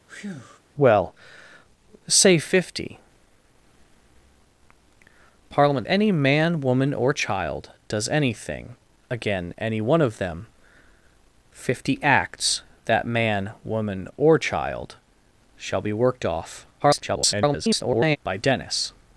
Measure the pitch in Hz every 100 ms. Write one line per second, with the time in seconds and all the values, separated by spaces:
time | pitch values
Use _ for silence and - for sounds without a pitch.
0 | _ - 208 151 - - _ 143 135 104
1 | 87 _ - - - - _ _ _ -
2 | - - 202 170 - 185 170 - - -
3 | _ _ _ _ _ _ _ _ _ _
4 | _ _ _ _ _ _ _ _ _ _
5 | - _ - _ _ - 143 139 98 196
6 | 214 170 135 147 165 170 131 127 135 -
7 | 123 151 - 95 80 71 - - _ 107
8 | 117 151 135 107 - 65 60 - _ _
9 | _ 117 113 95 87 - 113 110 107 165
10 | 131 - 92 82 - _ _ _ _ _
11 | _ _ _ _ _ - - 127 - 131
12 | 147 120 87 - - - - _ - 110
13 | - 117 113 104 98 - - 110 107 95
14 | 92 - 151 160 - 90 67 60 - -
15 | _ _ _ _ _ _ - 95 104 104
16 | 127 - 101 82 - - - _ 143 143
17 | - 101 - 104 147 143 226 202 110 113
18 | 156 147 - 95 135 117 62 - - -
19 | _